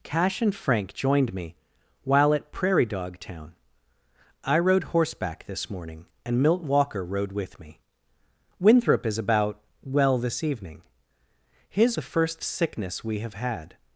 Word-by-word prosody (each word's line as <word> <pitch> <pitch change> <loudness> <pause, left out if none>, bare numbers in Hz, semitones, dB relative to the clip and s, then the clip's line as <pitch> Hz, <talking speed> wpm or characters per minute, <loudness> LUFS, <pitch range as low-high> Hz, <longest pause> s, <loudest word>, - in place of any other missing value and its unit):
Cash 185 +7 0
and 215 -3 +2
Frank 115 - -1
joined 135 -3 +1
me, 85 -3 -8 0.5
while 140 +2 +5
at 150 0 -3
Prairie 185 -6 +2
Dog 90 -4 -7
Town. 80 -3 -13 0.9
I 145 +4 +3
rode 185 +2 +3
horseback 150 - -2
this - - -5
morning, 85 -3 -10 0.2
and 120 +1 0
Milt 165 +5 +3
Walker 140 - +1
rode 100 +2 -3
with 100 -2 -7
me. 80 0 -18 0.8
Winthrop 225 - +6
is 110 -1 -1
about 105 -1 +1 0.2
well 135 -1 +2
this 120 +4 -3
evening. 95 - -5 0.9
His 230 +4 +3
the - - -2
first 165 -1 -2
sickness 110 - -3
we 110 -1 -3
have 115 -3 -8
had. 110 -8 -6
120 Hz, 145 wpm, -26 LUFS, 95-160 Hz, 0.9 s, Winthrop